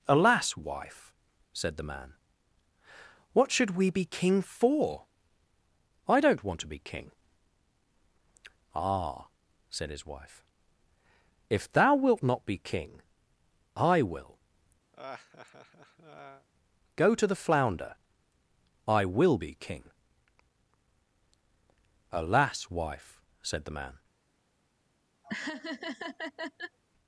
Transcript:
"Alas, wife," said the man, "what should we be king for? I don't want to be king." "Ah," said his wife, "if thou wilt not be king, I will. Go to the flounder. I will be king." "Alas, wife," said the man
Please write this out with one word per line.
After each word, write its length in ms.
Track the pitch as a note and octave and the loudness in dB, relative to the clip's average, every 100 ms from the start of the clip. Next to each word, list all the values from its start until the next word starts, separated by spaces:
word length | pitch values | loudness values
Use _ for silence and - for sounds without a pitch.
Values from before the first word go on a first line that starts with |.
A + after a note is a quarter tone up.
| - | 4
"Alas, 500 | C#3+ G#3+ A#3 - - | 6 6 4 0 -6
wife," 560 | D2+ C#2+ - - - _ _ _ _ | -10 -10 -12 -18 -20 _ _ _ _
said 240 | - E2+ D#2 | -6 -6 -6
the 120 | D2 | -10
man, 260 | C2+ C2 _ _ _ _ _ _ _ _ - - _ _ | -10 -14 _ _ _ _ _ _ _ _ -20 -20 _ _
"what 180 | - C4 | 2 2
should 200 | - A#3 | 2 0
we 180 | F3 F#3+ | 2 0
be 140 | F#3+ | 0
king 360 | F3 - F3+ F#3+ | -6 -2 2 2
for? 640 | F#3 - A#3+ D4+ F2+ C#2+ - _ _ _ _ _ _ _ _ _ - | 0 2 2 4 0 -4 -14 _ _ _ _ _ _ _ _ _ 2
I 120 | B3 | 4
don't 240 | D4 A3 | 6 2
want 160 | G2 E2 | -2 -6
to 60 | - | -10
be 120 | D2 | -12
king." 320 | - D#2 - _ _ _ _ _ _ _ _ _ _ _ _ _ - _ _ | -10 -12 -12 _ _ _ _ _ _ _ _ _ _ _ _ _ -20 _ _
"Ah," 560 | D2+ F#2 F#2+ D#2+ - - _ _ _ _ | -4 0 0 -2 -8 -16 _ _ _ _
said 220 | - D2 | -10 -8
his 140 | D2 | -10
wife, 380 | - C#2+ D2 - _ _ _ _ _ _ _ _ _ _ _ | -12 -16 -18 -20 _ _ _ _ _ _ _ _ _ _ _
"if 220 | G#2 - | -4 0
thou 220 | - A#3 | 4 6
wilt 300 | C#4+ C4 A3 | 4 4 2
not 240 | B2+ B2 - | 2 0 -2
be 120 | F#2 | -6
king, 440 | - F#2 D2 D2+ _ _ _ _ _ _ _ - | -4 -6 -6 -18 _ _ _ _ _ _ _ 0
I 260 | D3+ F3 | 2 4
will. 360 | G#2 D2 - - _ _ _ _ _ - C3 A#2+ - - A#3 - B2+ _ C#3+ _ D#3+ D3+ C#3 C#3 _ _ _ _ _ - | 2 -4 -14 -20 _ _ _ _ _ -18 -16 -16 -18 -20 -20 -20 -20 _ -20 _ -20 -20 -20 -20 _ _ _ _ _ 2
Go 180 | F3+ | 2
to 120 | A3+ G3+ | 4 0
the 140 | F#3+ | -2
flounder. 540 | - D3+ B2+ D#2+ B1+ - _ _ _ _ _ _ _ _ - | 2 4 4 0 -10 -16 _ _ _ _ _ _ _ _ 0
I 180 | G#2+ | 2
will 340 | G2 G2 F3 A2 | 2 4 4 4
be 180 | D#2 - | -2 -12
king." 340 | - C#2+ - _ _ _ _ _ _ _ _ _ _ _ _ _ _ _ _ _ _ _ _ _ _ | -12 -12 -12 _ _ _ _ _ _ _ _ _ _ _ _ _ _ _ _ _ _ _ _ _ _
"Alas, 580 | F2 E2 A#2+ C3+ - - | -6 2 2 2 -2 -8
wife," 500 | E2+ D#2+ C#2 - - _ _ | -6 -6 -8 -16 -20 _ _
said 240 | - E2 D2 | -8 -8 -8
the 120 | D2+ | -10
man 220 | C2+ C2+ _ _ _ _ _ _ _ _ _ _ _ _ - A3 - D#4 D#4+ C#4+ E4 B3+ E4+ - D#4+ - D#4+ _ F4 _ _ _ | -10 -14 _ _ _ _ _ _ _ _ _ _ _ _ -10 -8 -6 -8 -10 -8 -10 -8 -10 -8 -12 -8 -12 _ -16 _ _ _